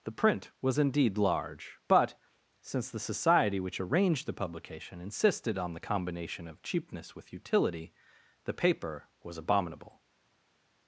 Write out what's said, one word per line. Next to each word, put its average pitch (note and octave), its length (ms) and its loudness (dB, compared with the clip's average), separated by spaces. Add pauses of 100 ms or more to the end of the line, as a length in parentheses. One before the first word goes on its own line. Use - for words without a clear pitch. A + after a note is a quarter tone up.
The A#2+ 80 -6
print B2 380 2 (140)
was C3 160 2
indeed C3 400 2
large, D#2+ 580 0 (100)
but, D#3 280 6 (460)
since - 280 -4
the A2+ 120 -6
society A2+ 580 2
which F#2 220 -4
arranged D#3 460 2
the G2 60 -4
publication E2 680 -8
insisted G#2 580 0
on F2 140 -2
the E2 80 -8
combination F2 680 -4
of E2 140 -14
cheapness - 540 -6
with - 180 -14
utility, F2+ 640 -2 (500)
the G#2 80 -4
paper E2 560 -2 (140)
was E2+ 160 -10
abominable. E2+ 640 -2 (840)